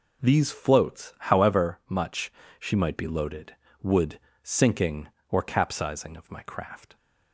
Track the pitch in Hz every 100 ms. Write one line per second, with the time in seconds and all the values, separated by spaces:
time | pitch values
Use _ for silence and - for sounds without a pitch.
0 | _ _ 123 151 143 - - 131 82 -
1 | - _ - 95 104 98 85 85 _ 95
2 | 85 - - _ - _ - 104 82 76
3 | 80 80 76 78 - _ _ _ 95 95
4 | 78 - _ _ - - 127 - 87 76
5 | 78 _ _ 92 - - 87 - 78 78
6 | 78 80 _ - - - - - - _
7 | _ _ _